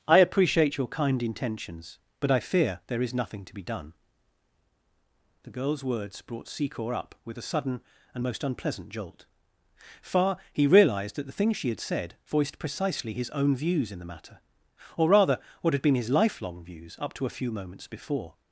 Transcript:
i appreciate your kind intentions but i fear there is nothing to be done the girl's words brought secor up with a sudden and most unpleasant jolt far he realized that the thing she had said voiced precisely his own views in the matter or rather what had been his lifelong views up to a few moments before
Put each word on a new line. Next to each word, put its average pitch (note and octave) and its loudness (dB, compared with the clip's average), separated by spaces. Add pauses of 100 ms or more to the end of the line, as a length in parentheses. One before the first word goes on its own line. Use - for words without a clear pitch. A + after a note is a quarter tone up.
i D#3+ 8
appreciate F3 4
your C3 -2
kind C3+ 0
intentions A2 -6 (200)
but C3+ 0
i C3 4
fear A#2+ 0
there A#2+ -2
is B2 -4
nothing A2 -4
to - -20
be G2+ -10
done F2 -8 (1500)
the A#2 -16
girl's C3+ -4
words A2 -4
brought A#2+ -10
secor B2 -6
up - -8 (100)
with A2+ -10
a A#2 -10
sudden C3 -4 (320)
and B2 -4
most B2 -2
unpleasant B2 -4
jolt G2 -10 (760)
far F#3 2 (140)
he C#3+ 4
realized A#2+ 6
that C3+ -6
the C3 -12
thing A3 0
she - -2
had A2+ -2
said G2+ -4 (120)
voiced D3+ 0
precisely D3+ -4
his A#2+ -4
own C#3+ 2
views D3 0
in F#2+ -10
the F2 -10
matter F2 -14 (560)
or E3 2
rather F3+ 6 (220)
what D#3+ 4
had C#3 -2
been C#3 4
his A#2 -2
lifelong A#2+ 0
views E2+ -14
up - -6
to C3+ -4
a - -6
few B2 -2
moments G2 -8
before G#2 -6 (160)